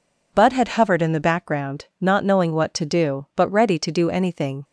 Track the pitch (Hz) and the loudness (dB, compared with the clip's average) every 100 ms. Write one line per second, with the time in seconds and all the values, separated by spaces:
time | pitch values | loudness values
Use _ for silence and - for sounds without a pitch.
0 | _ _ _ 202 240 254 226 - 214 170 | _ _ _ 2 4 2 -2 0 2 2
1 | 160 160 165 170 - 147 139 139 - _ | 0 0 0 -2 -4 -6 -6 -10 -14 _
2 | 185 196 196 196 170 156 156 - 156 175 | 0 2 2 2 2 0 -2 -4 -2 0
3 | 156 135 139 - 180 202 233 160 - 160 | 0 -2 -6 -2 0 2 0 0 -2 -2
4 | 170 180 185 - 143 135 143 | -2 -2 -4 -4 -8 -8 -14